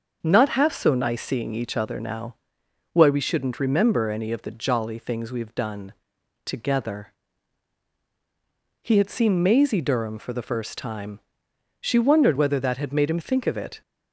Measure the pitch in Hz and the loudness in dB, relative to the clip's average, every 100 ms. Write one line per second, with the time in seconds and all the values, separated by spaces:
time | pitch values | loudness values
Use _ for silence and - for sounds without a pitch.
0 | _ _ 160 196 269 247 277 - 151 127 | _ _ 2 4 4 2 0 2 0 2
1 | 123 120 - 127 120 113 120 123 110 120 | -2 -4 -4 -4 -2 -4 -4 -4 -4 -6
2 | 113 110 113 - _ _ _ _ _ 170 | -6 -8 -10 -12 _ _ _ _ _ 6
3 | 151 143 - 156 127 - 135 143 233 131 | 6 6 -2 -2 -2 -2 0 2 2 2
4 | 110 107 110 113 - 113 - 120 110 113 | 0 -2 -4 -4 -6 -6 -2 -2 -2 -6
5 | - 117 113 123 110 - 110 104 98 - | -6 -6 -4 -6 -6 -4 -4 -6 -12 -16
6 | _ _ _ _ - 123 139 139 117 104 | _ _ _ _ -10 -6 -2 -2 -2 -10
7 | 101 _ _ _ _ _ _ _ _ _ | -12 _ _ _ _ _ _ _ _ _
8 | _ _ _ _ _ _ _ _ - 214 | _ _ _ _ _ _ _ _ 2 2
9 | 196 - 226 180 175 247 285 190 139 123 | 2 0 2 4 4 4 4 0 0 0
10 | 110 107 - 120 - 117 110 - 123 110 | -2 -6 -6 -8 -4 -6 -6 -10 -8 -6
11 | 101 104 _ _ _ _ _ _ - 240 | -8 -12 _ _ _ _ _ _ 0 2
12 | 233 311 247 135 143 139 127 127 139 147 | 4 4 4 4 0 0 -2 -4 -2 0
13 | 147 165 - 262 175 107 101 - _ _ | 0 -2 -2 -2 -2 -4 -8 -12 _ _
14 | _ | _